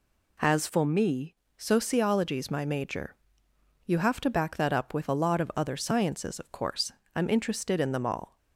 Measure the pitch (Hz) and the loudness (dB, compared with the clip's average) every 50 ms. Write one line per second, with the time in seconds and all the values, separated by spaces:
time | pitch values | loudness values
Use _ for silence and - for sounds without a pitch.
0 | _ _ _ _ _ _ _ - - 151 156 156 - - - 170 151 147 156 190 | _ _ _ _ _ _ _ 0 2 4 4 4 0 0 2 2 2 4 2 2
1 | 220 190 135 127 139 165 _ _ _ _ _ _ - - 214 233 226 - - 240 | 2 2 0 -2 -4 -10 _ _ _ _ _ _ 0 2 2 4 4 2 2 2
2 | 220 202 208 196 175 - 147 127 135 - 139 147 143 147 147 143 135 - - - | 4 4 2 2 2 0 -2 -6 -4 -4 -4 -2 -2 -2 -2 -2 -4 -6 -6 -8
3 | 71 - - _ _ _ _ _ _ _ _ _ _ _ _ _ _ - 175 165 | -8 -10 -14 _ _ _ _ _ _ _ _ _ _ _ _ _ _ 0 0 2
4 | 175 233 247 - - 277 226 170 160 156 - - 156 143 143 127 - - - 147 | 2 0 0 2 -2 0 2 2 0 0 0 0 0 2 2 0 0 -2 -6 -4
5 | 156 - 139 143 160 170 170 170 165 - - 156 156 147 131 135 - - 220 233 | -2 0 0 2 2 2 2 0 0 -2 -2 -4 -2 -2 -4 -6 -4 -2 0 0
6 | 208 160 - - - - - - - _ - - 113 - - - - - - _ | 0 0 -2 -4 -8 -8 -8 -10 -14 _ -8 -4 -4 -4 -2 -4 -6 -6 -6 _
7 | _ _ _ 165 175 - 208 226 - - 208 - - - 190 165 143 131 131 127 | _ _ _ -2 0 2 2 0 0 -2 -6 -4 -2 -2 0 0 2 0 0 -2
8 | 123 117 - - - - _ _ _ _ _ | 0 -2 -2 -4 -6 -14 _ _ _ _ _